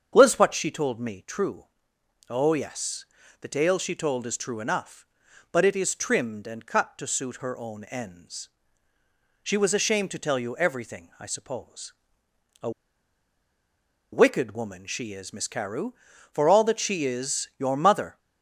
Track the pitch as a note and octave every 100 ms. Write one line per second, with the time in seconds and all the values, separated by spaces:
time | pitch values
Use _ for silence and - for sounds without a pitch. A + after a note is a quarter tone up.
0 | _ G3+ C4 - F#3+ - D#3+ D3 C#3+ A2+
1 | A#2+ F#2+ - - F3+ F2 - _ _ _
2 | _ _ _ A#2+ D3 D#3 G#2+ - - -
3 | - _ - _ - C3+ E3 F#3 - F3
4 | D#3 B2+ A#2 A2+ - A2+ C3+ E3+ - -
5 | _ _ _ - _ E3+ F#3+ F#3+ F3+ -
6 | - A3+ A#2+ G#2+ A2 A2+ - C3+ - -
7 | C#3+ - C3 - C3 B2 A#2 G#2+ G#2 B2+
8 | G#2+ F2 E2 - - _ _ _ _ _
9 | _ _ _ _ - G3+ G3 G3+ - G#3+
10 | F#3+ F3 D#3 C3 A#2+ B2+ F3 C3 A2+ G2
11 | - - G#2+ - - B2 - - - _
12 | _ _ _ _ _ _ A#2 A2+ _ _
13 | _ _ _ _ _ _ _ _ _ _
14 | _ A2 D3+ E3+ A2+ G#2 A2 F#2 G2 -
15 | A#2 G2 F#2 G#2 - B2+ G2 A#2 A#3 -
16 | _ - - - D3 G#3 A3 A3 - F#3+
17 | C#3 B2 C3+ - - _ C3 C3+ F3+ G3
18 | F2+ - _ _